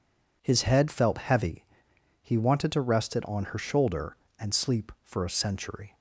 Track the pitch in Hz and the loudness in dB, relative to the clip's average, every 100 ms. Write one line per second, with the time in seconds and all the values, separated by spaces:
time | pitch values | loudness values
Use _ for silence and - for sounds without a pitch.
0 | _ _ _ _ - 123 - 131 147 - | _ _ _ _ 0 2 4 4 4 2
1 | 113 - - 127 87 - _ _ _ _ | 0 0 0 0 0 -8 _ _ _ _
2 | _ _ _ 117 117 143 156 156 123 113 | _ _ _ 0 2 2 2 -2 2 0
3 | - 120 - 104 98 110 - 143 131 80 | 0 -4 -4 -4 -4 -6 -2 2 2 0
4 | - - _ _ 107 - - 117 - - | -6 -12 _ _ -4 -2 0 -2 -2 -18
5 | _ 104 90 - 104 98 - - 101 _ | _ -4 -2 -2 -2 -4 -8 -12 -16 _